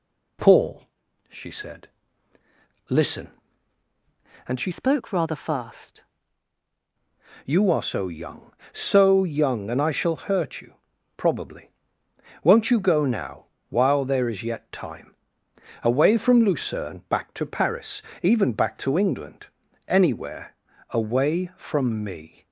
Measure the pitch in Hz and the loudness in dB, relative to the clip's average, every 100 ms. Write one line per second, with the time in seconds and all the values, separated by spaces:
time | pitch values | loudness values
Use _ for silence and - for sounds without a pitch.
0 | _ _ _ _ - 170 80 - _ _ | _ _ _ _ 6 6 4 -8 _ _
1 | _ _ _ - 90 - 87 78 - _ | _ _ _ -16 -14 -12 -14 -14 -20 _
2 | _ _ _ _ _ _ _ _ _ 131 | _ _ _ _ _ _ _ _ _ 0
3 | 139 - - _ _ _ _ _ _ _ | 0 -4 -12 _ _ _ _ _ _ _
4 | _ _ _ - - 131 - - 262 285 | _ _ _ -18 -6 -4 -4 -2 0 0
5 | - 185 160 156 - 139 117 - - - | -2 -2 -2 -4 -4 -6 -6 -16 -18 -20
6 | _ _ _ _ _ _ _ _ _ _ | _ _ _ _ _ _ _ _ _ _
7 | _ _ _ - - 165 208 131 - 117 | _ _ _ -18 -2 2 2 2 0 -4
8 | 92 78 78 71 - _ - - - 202 | -4 -6 -10 -12 -20 _ -16 -8 2 4
9 | 196 190 185 147 143 117 101 123 156 143 | 6 4 2 0 0 0 -2 0 0 0
10 | 170 160 - 196 147 - - _ _ _ | -2 -4 -2 -2 -2 -10 -18 _ _ _
11 | _ - 170 120 78 78 - _ _ _ | _ -2 0 0 -8 -14 -20 _ _ _
12 | _ _ - - 151 220 214 233 180 156 | _ _ -20 0 6 6 4 2 4 2
13 | 143 107 67 - _ _ _ 113 131 143 | 2 -2 -6 -12 _ _ _ 0 2 2
14 | 135 135 120 98 110 113 _ - 82 80 | 0 -2 -2 -4 -6 -8 _ -14 -12 -14
15 | - _ _ _ _ _ - - 117 123 | -20 _ _ _ _ _ -20 -2 0 4
16 | 175 226 - 247 220 165 - 87 76 90 | 4 4 4 4 4 0 -4 -6 -6 -10
17 | _ 104 - - 147 - 165 80 - - | _ -4 -4 -10 -8 -2 -2 -2 -8 -12
18 | - - 175 226 165 107 110 - - 151 | -14 -4 0 2 0 0 -2 -2 -2 0
19 | 202 101 73 - - _ _ _ - 190 | 0 -2 -8 -16 -20 _ _ _ -2 2
20 | 175 98 73 76 80 _ _ _ _ 117 | 2 0 -6 -10 -14 _ _ _ _ -4
21 | 107 123 143 170 180 _ - 147 127 110 | 0 0 0 -2 -6 _ -4 -2 0 -2
22 | 104 85 78 _ _ | -4 -8 -14 _ _